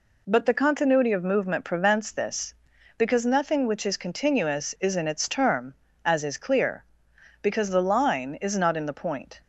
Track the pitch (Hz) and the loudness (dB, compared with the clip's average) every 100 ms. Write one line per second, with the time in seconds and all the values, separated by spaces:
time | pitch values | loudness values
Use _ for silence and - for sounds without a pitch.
0 | _ _ - 226 233 233 277 294 277 262 | _ _ 0 2 2 2 2 4 4 4
1 | 240 196 180 208 185 165 - 175 196 214 | 4 2 2 0 0 -4 -2 2 2 2
2 | 214 - 113 - - _ _ _ - _ | -2 -6 -6 -6 -10 _ _ _ -20 _
3 | 226 240 233 269 294 294 247 214 208 - | 0 2 2 0 2 0 0 -2 -4 -4
4 | 180 - 294 269 156 143 - - 190 185 | -8 -2 0 2 0 -2 -6 -4 -2 0
5 | 156 151 - - 262 139 127 - _ _ | -4 -4 -4 0 0 0 -6 -18 _ _
6 | 160 160 147 139 - 269 139 69 _ _ | -2 0 -2 -8 0 2 2 -4 _ _
7 | _ _ - _ 208 214 202 185 185 220 | _ _ -20 _ -4 -2 0 0 2 2
8 | 277 143 131 151 196 202 170 160 147 - | 2 0 -6 -6 -4 0 0 0 -4 -6
9 | 175 139 - - | -6 -6 -10 -20